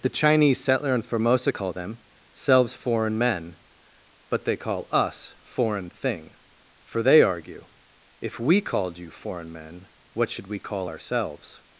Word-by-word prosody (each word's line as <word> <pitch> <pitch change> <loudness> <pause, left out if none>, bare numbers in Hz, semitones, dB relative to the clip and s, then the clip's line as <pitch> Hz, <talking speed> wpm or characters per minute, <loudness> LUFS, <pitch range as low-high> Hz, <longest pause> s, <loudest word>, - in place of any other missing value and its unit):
The 130 - +1
Chinese 150 -2 +4
settler 130 0 +2
in 115 - -1
Formosa 120 +3 +2
call 95 -3 -2
them 90 +6 -8 0.3
selves 130 -2 +4
"foreign 110 -2 -1
men,'' 90 -9 0 0.7
but - - -2
they - - +1
call - - -5
us" - - 0
foreign 105 -7 -2
thing;" - - -5 0.5
for, 115 - -3
they 135 +6 +9
argue, 85 -3 -1 0.6
if - - -7
we 165 - +4
called 90 - -3
you 85 -2 -13
foreign 85 0 -9
men, 80 +3 -15 0.3
what - - 0
should 95 - -6
we 105 0 -6
call 95 -3 -5
ourselves 80 -2 -5
110 Hz, 155 wpm, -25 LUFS, 90-125 Hz, 0.7 s, they